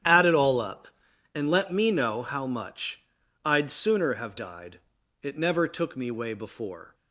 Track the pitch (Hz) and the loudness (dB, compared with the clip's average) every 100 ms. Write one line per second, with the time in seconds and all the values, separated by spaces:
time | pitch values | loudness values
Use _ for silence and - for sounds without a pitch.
0 | 170 170 175 160 139 123 104 - - _ | 6 6 6 6 4 2 -2 -8 -18 _
1 | _ _ _ 151 147 180 190 185 226 180 | _ _ _ -4 2 2 0 0 0 2
2 | 117 110 123 139 135 120 95 - - - | 0 -2 -6 -6 -4 -6 -8 -8 -10 -10
3 | _ _ _ _ 151 147 143 - 214 214 | _ _ _ _ 2 2 4 2 4 2
4 | 160 107 117 98 95 87 87 87 _ _ | 2 -2 -8 -10 -12 -12 -16 -20 _ _
5 | _ _ 143 147 165 170 160 - - 135 | _ _ -10 -2 0 0 -2 -2 -4 -4
6 | 123 117 117 107 107 - 104 87 - _ | -6 -6 -6 -8 -10 -8 -10 -10 -18 _
7 | _ | _